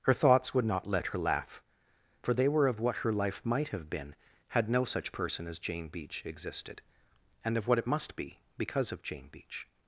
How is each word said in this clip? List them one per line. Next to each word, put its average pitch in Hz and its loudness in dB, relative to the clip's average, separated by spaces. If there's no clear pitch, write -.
Her 131 6
thoughts 131 6
would 123 4
not 98 0
let 98 0
her - -4
laugh, 82 -2
for 123 0
they 127 2
were 147 4
of 117 0
what 117 0
her 113 0
life 101 0
might 123 0
have 78 -6
been 73 -6
had 110 2
no 123 2
such - -4
person 87 -4
as 82 -8
Jane 85 -6
Beach 78 -10
existed, - -6
and 113 0
of 107 -2
what 120 4
it 113 -2
must 147 -2
be 69 -8
because 120 0
of 87 -8
Jane 69 -10
Beach. - -14